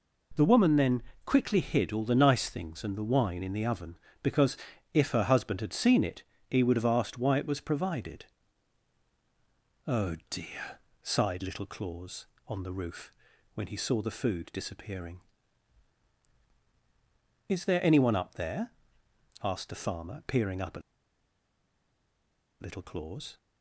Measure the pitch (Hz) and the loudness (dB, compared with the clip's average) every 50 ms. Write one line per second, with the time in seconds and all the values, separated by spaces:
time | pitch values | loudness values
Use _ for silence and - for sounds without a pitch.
0 | _ _ _ _ _ _ - - 147 175 240 240 202 165 151 147 139 131 123 123 | _ _ _ _ _ _ 2 2 6 6 8 8 8 6 6 6 6 4 2 0
1 | - - - - - - - 277 - - 214 190 - - - 135 95 - 104 110 | -2 -10 -18 -16 -4 2 2 2 2 4 0 0 0 2 0 0 0 2 -2 -4
2 | 110 113 123 127 143 139 127 117 - - - 95 85 80 82 - - 107 95 104 | 0 2 6 6 8 8 6 4 0 -6 -8 -10 -10 -10 -10 -8 -6 -4 -4 -4
3 | 107 110 127 139 120 95 85 90 95 95 98 104 110 120 117 98 90 80 85 _ | -2 2 2 2 2 2 -2 -4 -4 -2 -2 -2 -2 -2 -2 -4 -6 -12 -14 _
4 | _ - _ _ - 147 - 151 139 127 - - - - - _ _ _ - 160 | _ -20 _ _ -4 0 2 4 2 2 2 -6 -16 -20 -20 _ _ _ 0 0
5 | 139 - - 117 98 95 131 127 - - 101 95 113 92 - - - 240 254 202 | 2 2 0 0 2 4 2 2 2 -2 -6 -6 -6 -8 -6 0 4 4 6 6
6 | 107 85 - - - _ _ _ _ _ - 127 123 120 123 117 110 117 117 120 | 4 0 -4 -10 -20 _ _ _ _ _ 0 2 4 4 2 2 2 2 2 2
7 | 113 - - 120 120 139 135 139 - - 143 - _ - 156 143 180 190 170 127 | 0 -2 -6 -2 0 2 2 2 0 -2 -6 -6 _ -2 -2 -2 0 -2 -4 -4
8 | 92 - - - - _ _ _ _ _ _ _ _ _ _ _ _ _ _ _ | -6 -8 -12 -14 -16 _ _ _ _ _ _ _ _ _ _ _ _ _ _ _
9 | _ _ _ _ _ _ _ _ _ _ _ _ _ _ _ _ _ 165 131 113 | _ _ _ _ _ _ _ _ _ _ _ _ _ _ _ _ _ -2 0 0
10 | 101 87 82 82 _ _ - 92 85 - - - - - - _ _ _ _ _ | 0 0 -4 -8 _ _ -10 -10 -10 -10 -12 -12 -12 -12 -14 _ _ _ _ _
11 | _ - - - 110 98 90 90 92 92 - - 101 - - - 104 90 85 87 | _ -2 0 0 0 0 0 -4 -6 -6 -6 -8 -10 -10 -8 -8 -8 -6 -6 -8
12 | 90 90 - - - _ _ _ _ - 117 98 92 92 92 95 90 82 - - | -12 -12 -14 -16 -16 _ _ _ _ -8 -6 -6 -4 -4 -4 -4 -4 -6 -6 -10
13 | - - _ _ _ _ _ _ _ _ _ - 104 - 107 98 - - 123 110 | -16 -18 _ _ _ _ _ _ _ _ _ -8 -6 -6 -6 -8 -2 -2 -2 0
14 | 104 110 - - - 120 95 85 85 - - 95 - - - - - 107 98 92 | -2 -4 -6 -2 -2 -2 -2 -2 -6 -8 -10 -10 -10 -10 -12 -12 -10 -10 -10 -8
15 | 87 85 87 90 _ _ _ _ _ _ _ _ _ _ _ _ _ _ _ _ | -10 -12 -14 -16 _ _ _ _ _ _ _ _ _ _ _ _ _ _ _ _
16 | _ _ _ _ _ _ _ _ _ _ _ _ _ _ _ _ _ _ _ _ | _ _ _ _ _ _ _ _ _ _ _ _ _ _ _ _ _ _ _ _
17 | _ _ _ _ _ _ _ _ _ - 196 175 - - 185 175 175 170 156 143 | _ _ _ _ _ _ _ _ _ -4 -4 -2 0 0 0 4 6 6 6 8
18 | 131 120 110 110 90 - _ - 87 80 98 160 233 - _ _ _ _ _ _ | 6 6 4 2 -2 -4 _ -6 -6 -4 -4 -4 -6 -6 _ _ _ _ _ _
19 | _ _ _ _ _ _ _ - - 101 92 - - - - - - - 90 82 | _ _ _ _ _ _ _ -6 -4 -4 -4 -4 -8 -12 -12 -6 -4 -6 -4 -4
20 | 82 90 113 - - - - 127 107 98 92 92 92 90 - - - _ _ _ | -8 -10 -12 -12 -8 -2 0 0 0 0 -2 -4 -6 -6 -8 -14 -16 _ _ _
21 | _ _ _ _ _ _ _ _ _ _ _ _ _ _ _ _ _ _ _ _ | _ _ _ _ _ _ _ _ _ _ _ _ _ _ _ _ _ _ _ _
22 | _ _ _ _ _ _ _ _ _ _ _ _ - 90 - 95 - - - 87 | _ _ _ _ _ _ _ _ _ _ _ _ -14 -12 -10 -12 -12 -10 -10 -10
23 | 78 80 92 143 - - - _ _ _ _ _ | -8 -8 -10 -12 -12 -14 -16 _ _ _ _ _